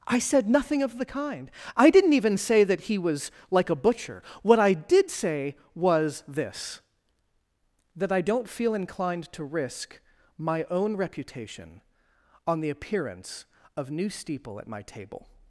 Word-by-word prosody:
"I 245 - +2
said 255 -2 +2
nothing 285 +2 +2
of 255 -3 -3
the 260 - -4
kind. 260 - -8 0.3
I 300 - +10
didn't 375 -2 +8
even 220 -7 +3
say 210 +2 +5
that 195 -3 0
he 205 +3 -3
was 160 -7 -3 0.2
like 185 -1 +2
a 165 - +2
butcher. 230 - -1 0.2
What 230 +3 +6
I 200 -2 +6
did 365 - +3
say 150 - -4 0.2
was 160 -3 +1
this, 145 +1 -7 1.1
that 195 0 -3
I 190 -1 +2
don't 215 +4 -2
feel 235 -2 -2
inclined 180 -4 -5
to 160 - -10
risk 145 -3 -7 0.4
my 160 0 -3
own 200 +4 -2
reputation 130 - -9 0.7
on 165 -1 0
the 155 - -3
appearance 145 - -7 0.3
of 145 -1 -7
new 180 +7 -4
steeple 145 - -10
at - - -16
my 105 -2 -11
table. - - -16
185 Hz, 160 wpm, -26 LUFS, 155-230 Hz, 1.1 s, I